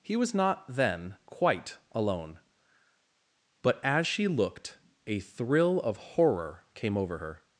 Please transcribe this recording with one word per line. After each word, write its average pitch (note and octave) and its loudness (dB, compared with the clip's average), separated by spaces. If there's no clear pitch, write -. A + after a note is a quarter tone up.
He G#3 -4
was A#3+ 0
not F#3+ 0
then G2+ -2
quite - -2
alone. F2 -2
But - 2
as D3 2
she G#3 0
looked A2+ -2
a G#2 -2
thrill D#3+ 2
of G#2+ -2
horror F2 0
came G#2 -2
over F2 -2
her. D#2+ -10